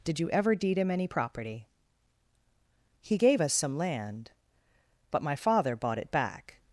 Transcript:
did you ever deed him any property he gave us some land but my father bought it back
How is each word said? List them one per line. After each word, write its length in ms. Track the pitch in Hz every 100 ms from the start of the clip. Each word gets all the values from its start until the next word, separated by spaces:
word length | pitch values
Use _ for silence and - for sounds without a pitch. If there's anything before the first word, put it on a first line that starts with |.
did 160 | - 151
you 100 | 165
ever 260 | 190 214
deed 220 | 214 196 190
him 140 | 185
any 160 | 180
property 640 | 185 - 120 - 110 110 110 _ _ _ _ _ _ _ _ _ _ _ _ _
he 180 | - 208
gave 260 | 240 277
us 140 | 147
some 220 | - 143 139
land 560 | 180 131 104 107 113 _ _ _ _ _ _ _ _
but 120 | -
my 140 | 151 143
father 400 | 220 226 135 117
bought 220 | 120 110
it 120 | -
back 480 | 151 113 - - - _